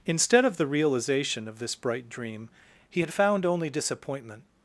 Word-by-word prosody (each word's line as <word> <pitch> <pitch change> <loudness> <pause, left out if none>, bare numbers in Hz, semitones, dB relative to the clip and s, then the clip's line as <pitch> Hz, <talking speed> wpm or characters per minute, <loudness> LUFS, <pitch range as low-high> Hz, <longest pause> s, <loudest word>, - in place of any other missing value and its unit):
Instead 210 +9 +5
of 245 -9 +1
the 160 - +1
realization 140 -4 0
of 110 0 -15
this 120 -1 -4
bright 120 -1 -5
dream, 115 -2 -11 0.4
he 175 - -1
had 165 -1 -3
found 200 +1 +2
only 175 -3 0
disappointment. 135 -6 -6
140 Hz, 170 wpm, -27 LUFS, 115-170 Hz, 0.4 s, Instead